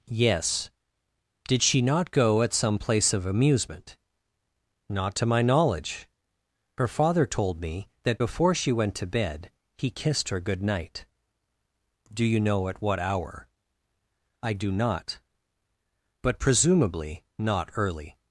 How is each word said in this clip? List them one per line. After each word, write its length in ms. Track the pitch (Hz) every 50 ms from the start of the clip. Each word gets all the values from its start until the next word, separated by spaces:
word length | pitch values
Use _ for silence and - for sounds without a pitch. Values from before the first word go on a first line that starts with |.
| _
"Yes." 600 | - 120 110 120 117 98 82 - - - - - - _ _ _ _ _ _ _ _ _ _ _ _ _ _ _
"Did 140 | - 131 123
she 200 | - - - 135
not 300 | 120 127 143 170 180 -
go 300 | - 143 123 110 107 107
at 120 | 117 113 -
some 260 | - - 110 104
place 360 | 101 - - 113 107 - - -
of 120 | 98 90
amusement?" 720 | 95 95 107 135 147 143 110 - - 80 - _ - - _ _ _ _ _ _ _ _ _ _ _ _ _ _ _ _ _ _
"Not 280 | - 104 98 92 98 -
to 100 | - 117
my 160 | 117 117 117
knowledge. 680 | 120 123 131 151 170 139 95 78 71 - - - - _ _ _ _ _ _ _ _ _ _ _ _ _ _
Her 100 | - -
father 380 | 113 - - 151 165 175 175 139
told 340 | - - - 104 92 87 80
me 300 | 85 80 80 92 101 _ _ _ _
that 160 | 123 117
before 380 | - 123 110 - - 165 180 180
she 180 | - - 139
went 220 | 123 113 110 104 -
to 100 | - 104
bed 440 | 90 - 117 107 82 76 80 82 - _ _ _ _ _ -
he 120 | - 127
kissed 380 | - - - 160 147 - - -
her 120 | 101 92
good 220 | 90 104 98 92
night." 440 | 98 104 104 90 78 - _ - - _ _ _ _ _ _ _ _ _ _ _ _ _ _ _ _ _ _ _ _ _
"Do 120 | 104 110 117
you 160 | 113 110 110
know 280 | 107 104 104 98 92 95
at 120 | 92 -
what 160 | 104 104 98 92
hour?" 500 | 87 95 101 101 - 87 87 - - _ _ _ _ _ _ _ _ _ _ _ _ _ _ _ _ _ _ _
"I 100 | - 117
do 180 | 107 98 107 101
not." 500 | 95 98 117 120 95 80 - - - - _ _ _ _ _ _ _ _ _ _ _ _ _ _ _ _ _ _ _ _
"But 160 | - 127 120 -
presumably 840 | - - 131 - - 165 185 180 127 90 82 82 76 76 78 - _ _ _ -
not 320 | 110 110 104 92 82 - -
early." 400 | 110 104 95 82 78 73 73 - _ _ _